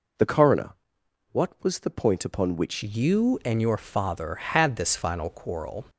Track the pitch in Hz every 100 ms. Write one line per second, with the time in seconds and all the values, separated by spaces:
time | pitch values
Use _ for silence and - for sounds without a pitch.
0 | _ _ - - 147 90 - - _ _
1 | _ _ _ 120 180 _ 190 - - -
2 | 120 92 - - 92 85 85 - 107 110
3 | 139 208 240 254 123 113 113 107 - 110
4 | 98 85 80 82 - 160 160 117 107 -
5 | 87 87 82 - - 85 76 - -